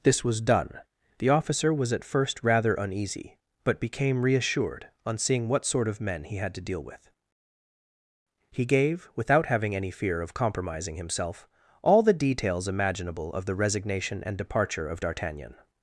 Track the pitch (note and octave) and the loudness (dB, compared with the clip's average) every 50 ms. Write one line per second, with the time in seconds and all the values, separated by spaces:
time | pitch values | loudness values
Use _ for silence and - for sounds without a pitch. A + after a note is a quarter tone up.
0 | _ C#3 B2+ - - A#2+ A2+ A2 A2+ A#2+ A#2 F#2+ C#2 B1+ - - - _ _ _ | _ 4 4 4 0 -2 -2 0 2 4 4 4 2 -2 -10 -18 -20 _ _ _
1 | _ _ _ _ A2+ B2+ C#3+ D#3+ D#3 - D3 - - D#3 D#3+ C#3+ C3 A#2 A#2+ G2 | _ _ _ _ 4 4 4 4 4 0 -2 2 2 2 2 2 2 0 0 -2
2 | - - - C3+ C3+ - - - - A#2 A2+ A2+ A2 B2+ G2 - G2+ G2 F#2+ G2+ | -2 0 0 0 0 0 -4 0 2 4 4 4 4 2 0 0 -2 -4 -4 -4
3 | G2+ F#2+ - - - - - _ _ _ _ _ _ - A2+ - B2 A2+ - - | -4 -4 -6 -10 -10 -14 -20 _ _ _ _ _ _ -2 0 0 -4 -6 -2 -2
4 | C#3 C3+ C3 B2 B2 C3 C3 B2+ A#2+ - - C#3+ A2+ E2+ - - - - _ _ | 0 0 2 2 4 4 4 4 2 0 0 0 -2 -2 -4 -10 -16 -20 _ _
5 | _ A2+ A2 G#2+ - - C3 B2 A#2 A2 C3+ C#3 - - - C3 A#2 A2 G#2 - | _ -6 -4 -4 0 0 0 0 2 0 0 0 0 0 0 0 0 0 -2 -4
6 | G#2+ G2 F2+ D#2+ D2+ - G#2+ F#2+ G#2 F#2 F2 F#2+ F2+ F#2 F#2 E2 C2+ A#1+ - - | -4 -6 -4 -6 -8 -8 -6 -6 -4 -6 -6 -8 -6 -6 -6 -6 -6 -10 -16 -18
7 | _ _ _ _ _ _ _ _ _ _ _ _ _ _ _ _ _ _ _ _ | _ _ _ _ _ _ _ _ _ _ _ _ _ _ _ _ _ _ _ _
8 | _ _ _ _ _ _ _ _ _ _ _ - B2 B2 C#3 C3+ C#3 D3 E3 F3+ | _ _ _ _ _ _ _ _ _ _ _ -4 0 2 2 2 2 0 -2 -4
9 | - - _ - A2+ - C#3 D#3 D#3+ - B2 G#2+ G#2+ G#2 G2+ G2 F#2+ F#2 F2+ - | -10 -12 _ -8 2 4 4 4 4 2 0 0 0 0 -2 -2 -4 -4 -6 -4
10 | A2 G2 E2+ E2+ E2+ E2 - - B2 A2 - - F#2 F2 D#2+ D#2+ F2 E2+ D#2+ F2+ | -2 -2 0 -2 -4 -6 -4 -2 -2 -2 -2 -4 -6 -6 -6 -6 -8 -8 -8 -8
11 | F2 E2+ - - F2+ E2+ - - - _ _ _ _ _ _ _ - E3 F#3+ A3 | -8 -6 -6 -4 -4 -6 -6 -12 -18 _ _ _ _ _ _ _ 4 6 6 8
12 | A3 A3 G3+ D#3 C#3+ C3+ C3 - - G2 F2 F2+ F#2 G2 F#2+ G2 G2 F#2+ F#2 G2 | 8 6 4 4 2 2 2 2 0 0 0 0 -2 -2 0 0 0 0 0 -2
13 | F#2 F2 - - D#2 E2 - F#2 F#2 G2+ F#2+ F#2 G#2 G#2 G#2 G#2 G2 G#2+ G2 F#2+ | -6 -6 -6 -6 -8 -6 -6 -4 -4 -2 0 0 0 0 0 -2 -2 -2 -4 -2
14 | - - G#2 F#2+ - - G2+ F#2+ G2+ - - A2+ G#2 - - - D#2+ D2 E2 E2 | -4 -4 -6 -6 -6 -6 -6 -6 -6 -2 0 0 0 0 -2 -6 -4 -6 -4 -4
15 | F2+ E2+ E2 - G2+ E2 D2+ D2 C2 A#1 A#1+ - _ _ _ _ | -4 -4 -4 -4 -6 -6 -6 -8 -14 -16 -18 -20 _ _ _ _